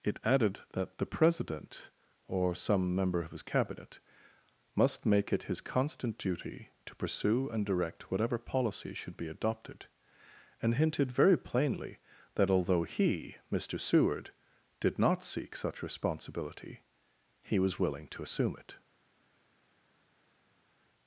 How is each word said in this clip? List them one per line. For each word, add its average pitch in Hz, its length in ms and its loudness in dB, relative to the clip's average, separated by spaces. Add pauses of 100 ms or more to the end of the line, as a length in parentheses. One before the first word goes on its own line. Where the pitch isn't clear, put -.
It 104 200 -2
added 117 380 2 (120)
that 92 240 -4
the - 80 0
President - 840 0 (360)
or 92 280 0
some 92 400 2
member 92 260 2
of 80 100 -8
his 78 120 -10
cabinet - 560 -4 (760)
must - 320 2
make 104 260 4
it 101 120 0
his - 180 -4
constant 127 560 -2
duty - 520 -4 (160)
to - 100 -14
pursue 113 540 0
and 107 160 -2
direct 90 440 -2
whatever 113 280 0
policy 110 560 -4
should - 240 -10
be 85 100 -6
adopted, - 580 -4 (760)
and 113 140 2
hinted 147 360 0
very 156 260 6
plainly 117 640 -2 (360)
that 98 140 4
although 92 340 4
he, 87 520 0 (160)
Mister - 260 -2
Seward, 92 540 2 (480)
did - 180 2
not 131 260 2
seek - 320 -4
such - 280 -4
responsibility, 80 960 -6 (640)
he 101 160 0
was 92 200 2
willing 76 280 0
to - 160 -10
assume 101 360 0
it. - 220 -20 (2250)